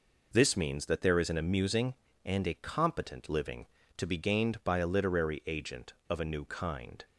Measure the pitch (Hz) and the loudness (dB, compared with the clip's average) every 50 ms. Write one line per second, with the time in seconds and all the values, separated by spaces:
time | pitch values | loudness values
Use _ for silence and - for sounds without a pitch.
0 | _ _ _ _ _ _ - 107 143 - - 98 80 71 67 73 - - 82 - | _ _ _ _ _ _ 4 4 6 6 4 0 0 0 -2 -4 0 -2 -2 2
1 | - 92 90 87 82 - 82 82 78 87 98 95 92 98 - 113 120 127 127 _ | 4 4 4 4 4 2 0 0 0 2 2 2 2 2 2 0 0 0 -4 _
2 | _ _ _ _ _ - 95 98 92 87 80 _ - - - 151 160 170 - - | _ _ _ _ _ -2 -2 0 0 -2 -4 _ -10 -6 0 0 0 2 0 -2
3 | - - - 62 - - 76 76 71 71 62 60 - _ _ _ _ _ _ - | -8 -6 -12 -12 -6 -2 -2 0 0 -2 -8 -10 -12 _ _ _ _ _ _ -6
4 | 98 85 90 82 - 101 104 107 113 117 110 - _ 92 90 90 87 85 90 101 | -4 -2 -2 -2 0 0 2 2 2 0 -2 -2 _ 0 2 2 2 2 2 2
5 | 95 95 90 85 80 78 78 - _ - 80 76 71 - 65 62 60 - - _ | 2 4 2 2 2 0 -2 -4 _ -6 -6 -6 -6 -8 -12 -12 -14 -18 -20 _
6 | _ _ 87 80 82 78 78 76 71 _ - - 95 87 76 65 60 - - - | _ _ -4 -2 -2 -2 -2 -4 -6 _ -6 -4 -4 -4 -4 -6 -10 -14 -16 -16
7 | - _ _ | -18 _ _